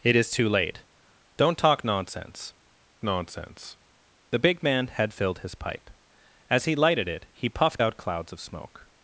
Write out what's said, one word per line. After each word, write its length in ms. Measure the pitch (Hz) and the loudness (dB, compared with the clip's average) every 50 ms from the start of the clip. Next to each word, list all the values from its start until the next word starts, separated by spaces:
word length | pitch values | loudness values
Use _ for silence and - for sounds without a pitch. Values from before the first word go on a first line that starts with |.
| - | 4
It 120 | 120 120 | 4 4
is 160 | 117 113 - | 4 2 2
too 180 | - - 113 107 | 0 0 0 2
late." 320 | 104 98 90 87 - - - _ _ _ _ _ _ _ _ _ _ | 2 0 0 -2 -6 -14 -20 _ _ _ _ _ _ _ _ _ _
Don't 220 | - 139 165 170 - | 2 2 2 4 4
talk 240 | - 156 143 - - | 4 4 4 4 2
nonsense 720 | 117 104 98 95 - - 90 85 - - - - - _ _ _ _ _ _ _ _ _ _ | 0 0 0 -2 -4 -10 -12 -12 -12 -16 -16 -16 -16 _ _ _ _ _ _ _ _ _ _
nonsense." 760 | - 107 95 90 87 - - - 82 82 78 - - - - _ _ _ _ _ _ _ _ _ _ _ | -2 -2 -2 -2 -4 -6 -10 -14 -14 -14 -16 -18 -18 -20 -20 _ _ _ _ _ _ _ _ _ _ _
The 80 | - 117 | -2 2
big 240 | 127 175 180 170 - | 2 2 0 2 0
man 240 | 147 131 131 127 | 0 2 2 0
had 260 | 123 - - 110 107 - | -2 0 -2 -2 -2 0
filled 260 | - 101 92 90 - | -2 -2 -2 -2 -4
his 160 | - 95 - | -8 -12 -12
pipe. 360 | - - - 80 - _ - - _ _ _ _ _ _ _ _ _ _ _ | -10 -10 -10 -10 -10 _ -20 -20 _ _ _ _ _ _ _ _ _ _ _
As 140 | 127 127 - | 0 2 2
he 120 | 165 160 | 0 0
lighted 340 | 143 151 165 170 123 95 87 | 2 2 2 2 2 -2 -4
it 160 | 82 82 - - _ | -6 -8 -10 -18 _
he 160 | - - 117 | -6 -6 -6
puffed 340 | - - 165 160 - - | 0 2 2 2 4 2
out 160 | 117 113 - | 0 0 0
clouds 340 | - - 101 87 85 82 - | -4 -6 -4 -4 -4 -6 -8
of 80 | 92 - | -14 -16
smoke. 500 | - - 87 80 - - _ - - _ _ _ | -14 -14 -12 -14 -14 -16 _ -20 -20 _ _ _